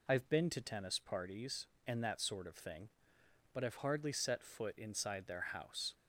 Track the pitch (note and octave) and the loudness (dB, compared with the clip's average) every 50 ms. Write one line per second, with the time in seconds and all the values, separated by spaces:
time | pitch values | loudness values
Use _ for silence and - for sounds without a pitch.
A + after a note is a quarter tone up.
0 | _ - C3+ B2 - - D3+ D#3 E3+ E3+ - C3 A2+ - A2 G#2 F#2+ F#2 - - | _ 6 4 4 6 4 4 4 4 4 0 -2 -4 -4 -4 -4 -2 -2 -4 -4
1 | _ - A2 F#2+ F2+ F#2 F#2+ G#2+ A#2+ C3+ - - - _ _ _ _ - A#2+ A#2 | _ -2 -2 -2 -2 -2 -4 -6 -6 -6 -6 -8 -8 _ _ _ _ -2 0 2
2 | A#2 A2 G2 - - - G#2+ G2 F2 F2 E2 - - F#2 E2 D#2+ G2+ - _ _ | 2 0 0 0 0 -2 -2 -2 -6 -8 -10 -8 -8 -8 -8 -8 -10 -14 _ _
3 | _ _ _ - - - - _ _ _ _ C3 B2+ A#2+ - - - C#3 D3 D3+ | _ _ _ -20 -20 -20 -20 _ _ _ _ 0 0 0 0 0 2 4 4 4
4 | D3+ D3 C3+ - - C3 B2 - - - - - A2+ G#2 - - A2 G#2+ G2+ - | 2 0 0 2 2 2 2 0 0 -14 -4 -2 -2 -2 -2 -2 -6 -4 -2 0
5 | - G#2 G2+ F#2+ F#2+ - F2 F2+ F2+ - - F2+ C#2+ - - - - - - _ | 0 0 0 -2 -2 -4 -4 -4 -2 -2 -4 -6 -6 -6 -4 -2 -2 -2 -4 _
6 | _ | _